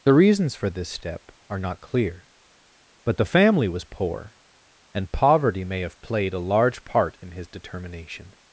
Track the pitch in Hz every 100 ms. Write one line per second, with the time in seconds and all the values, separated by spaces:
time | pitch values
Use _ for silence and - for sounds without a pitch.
0 | - 139 196 202 160 - 101 90 87 -
1 | 87 82 - _ _ 98 92 87 - 127
2 | 101 85 _ _ _ _ _ _ _ _
3 | - 104 - 175 208 196 104 87 - -
4 | 92 - 107 _ _ _ _ _ _ 104
5 | 95 - 135 156 139 95 92 95 87 _
6 | - 113 95 90 90 104 123 - - 120
7 | 85 _ 92 87 87 92 - 90 90 85
8 | 80 - 90 _ _